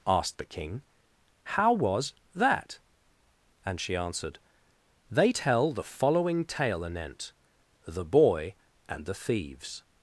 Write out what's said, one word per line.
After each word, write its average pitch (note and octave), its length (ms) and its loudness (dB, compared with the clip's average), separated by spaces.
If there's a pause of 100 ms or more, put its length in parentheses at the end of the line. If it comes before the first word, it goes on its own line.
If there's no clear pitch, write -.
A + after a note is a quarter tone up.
Asked F#2+ 300 2
the - 80 -10
King, E2 360 -10 (600)
"How A3 300 2
was B2 400 0 (200)
that?" - 460 -2 (840)
and F#2 140 -4
she - 160 -4
answered, F2 440 -6 (720)
"They F3 220 4
tell C#3+ 440 2
the F#2+ 100 -4
following E3+ 640 2
tale G2+ 400 -2
anent E2+ 480 -8 (520)
The F2 200 -6
Boy F#2 500 4 (320)
and D2+ 180 -8
the F#2 100 -4
Thieves. D#2 680 -6 (200)